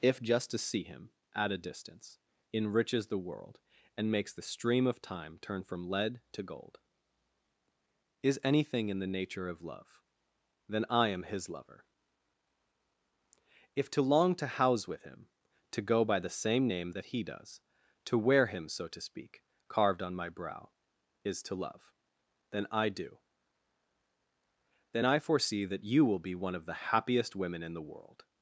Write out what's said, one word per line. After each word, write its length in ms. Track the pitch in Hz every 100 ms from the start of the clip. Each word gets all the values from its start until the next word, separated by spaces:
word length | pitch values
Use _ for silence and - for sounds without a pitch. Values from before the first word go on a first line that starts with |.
If 180 | 123 131
just 300 | 113 117 -
to 60 | 113
see 260 | - 107
him, 260 | 87 67 - _ _
at 160 | - 104
a 60 | 95
distance, 600 | 90 - - 82 - - _ _ _
enriches 540 | 110 107 107 110 120 104
the 120 | 101
world 400 | 90 53 - - _ _ _
and 160 | - 110
makes 220 | 107 101
the 80 | -
stream 460 | - - 120 123 127
of 140 | 117
time 360 | - 90 78 85
turn 220 | - 98
from 260 | 92 87 90
lead 320 | 95 110 123 _
to 100 | -
gold 360 | 92 73 - - _ _ _ _ _ _ _ _ _ _ _ _ _ _
is 160 | 135 135
anything 460 | 135 147 147 123 104
in 100 | 98
the 80 | 95
nature 400 | 95 92 - 90
of 160 | 85
love, 380 | 82 52 - _ _ _ _ _ _ _ -
then 160 | 107 113
I 200 | 120 113
am 140 | 92
his 260 | - 98 -
lover. 360 | 78 - 50 _ _ _ _ _ _ _ _ _ _ _ _ _ _ _ _ _ _ _
If 140 | - 135
to 100 | -
long 340 | 135 147 180
to 120 | 175 139
house 400 | - 127 120 -
with 160 | 78
him, 240 | - 60 - _ _ _ _
to 100 | -
go 220 | 104 117
by 160 | 110 98
the 100 | 90
same 380 | - 110 120
name 260 | 127 90 87
that 160 | 90 -
he 160 | 123
does, 380 | 90 64 - - _ _ _ _
to 120 | - 120
wear 300 | 113 139 117
him, 200 | 95 78
so 200 | - 85
to 120 | 85
speak, 440 | - - - - _ _ _
carved 340 | - 101 90
on 140 | 92
my 120 | 90 87
brow, 440 | 85 82 - - _ _ _ _ _
is 200 | 101 90
to 120 | -
love, 380 | 92 85 - _ _ _ _ _ _ _
then 160 | 104 101
I 180 | 110 110
do." 300 | 98 82 - _ _ _ _ _ _ _ _ _ _ _ _ _ _ _ _ _
"Then 140 | 117
I 160 | 123 151
foresee 440 | - 147 - 101 98
that 180 | 95
you 200 | 104 135
will 160 | 135 95
be 140 | 85
one 220 | 90 95 90
of 100 | 80
the 240 | 80 -
happiest 460 | 113 113 123 117 98
women 260 | 90 85
in 120 | 85
the 120 | 85 80
world." 380 | - - - _ _